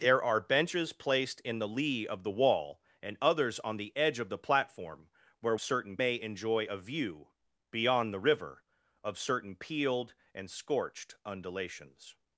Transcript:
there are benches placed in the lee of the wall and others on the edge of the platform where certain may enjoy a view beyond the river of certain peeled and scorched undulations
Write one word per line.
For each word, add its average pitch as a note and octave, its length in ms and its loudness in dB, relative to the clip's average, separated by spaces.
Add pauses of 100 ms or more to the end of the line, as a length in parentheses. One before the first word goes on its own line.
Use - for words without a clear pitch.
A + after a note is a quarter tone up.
there B2+ 220 6
are A2 180 4
benches D#3+ 520 2
placed C3 480 0
in A#2 180 -4
the G#2+ 80 0
lee B2 400 -2
of G2 160 -8
the G2+ 100 -4
wall F#2+ 480 2 (220)
and G#2 180 -10
others C#3+ 380 2
on A2 180 -4
the G#2 180 -10
edge D3 220 0
of A2+ 120 -6
the G2 80 -4
platform E2+ 760 -2 (300)
where A2+ 180 2
certain A2 360 -2
may B2 240 0
enjoy A2 460 0
a G2+ 140 -6
view F#2+ 500 -6 (420)
beyond A2+ 440 2
the F#2+ 60 -4
river F#2 420 2 (420)
of G#2 140 -4
certain A2 360 -2
peeled C3 600 -2 (200)
and F#2+ 160 -12
scorched - 680 -4 (100)
undulations F2+ 880 -10 (240)